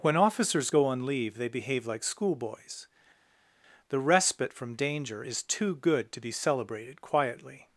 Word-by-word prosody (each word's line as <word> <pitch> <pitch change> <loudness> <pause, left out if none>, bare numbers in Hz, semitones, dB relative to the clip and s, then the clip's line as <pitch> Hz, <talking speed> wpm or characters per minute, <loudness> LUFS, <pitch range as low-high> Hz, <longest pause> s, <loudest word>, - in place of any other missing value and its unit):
When 155 0 +4
officers 205 - +4
go 150 -2 +6
on 130 -1 -1
leave 120 -6 -2
they 120 0 -3
behave 125 -1 -3
like 115 -1 -5
schoolboys, 200 -7 -4 1.0
the 135 - 0
respite 165 -3 +4
from 120 -2 -10
danger 140 -4 -3
is 120 -3 -4
too 200 -5 -1
good 155 +3 +1
to 125 - -10
be 115 -1 -7
celebrated 125 -1 -3
quietly. 140 -6 -2
135 Hz, 155 wpm, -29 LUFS, 120-155 Hz, 1.0 s, go